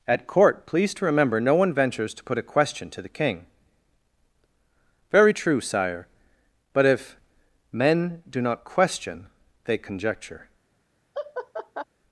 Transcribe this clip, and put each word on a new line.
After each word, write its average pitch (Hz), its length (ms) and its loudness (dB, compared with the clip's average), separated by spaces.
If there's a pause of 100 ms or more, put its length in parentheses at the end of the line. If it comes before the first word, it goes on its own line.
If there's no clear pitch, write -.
At 123 200 -2
court, 180 380 4
please 190 300 -2
to - 100 -4
remember, 147 340 2
no 131 160 4
one 185 180 2
ventures 123 420 -2
to - 80 -20
put 123 140 -4
a 110 60 -6
question 139 460 -2
to 90 140 -14
the 95 120 -18
king." 95 300 -4 (1700)
"Very 214 200 6
true, 156 300 0
sire; 92 460 -4 (680)
but 135 140 4
if - 320 0 (520)
men 165 560 0
do 127 140 -6
not 120 220 -4
question, 95 640 -2 (380)
they 113 120 -2
conjecture." 98 720 -8 (1600)